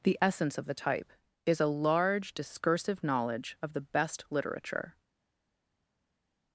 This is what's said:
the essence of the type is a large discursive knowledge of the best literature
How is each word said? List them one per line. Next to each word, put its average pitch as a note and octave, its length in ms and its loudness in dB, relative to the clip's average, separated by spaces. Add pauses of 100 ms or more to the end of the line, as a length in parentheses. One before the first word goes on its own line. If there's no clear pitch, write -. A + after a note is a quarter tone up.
the F#3+ 180 4
essence F3+ 360 2
of - 100 -6
the C#3+ 100 -4
type - 360 -2 (360)
is E3 120 2
a D3+ 80 4
large E3+ 680 2
discursive E3+ 640 -2
knowledge B2 640 -2
of D#3 100 -8
the C#3+ 80 -2
best - 480 -2
literature - 680 -4 (1600)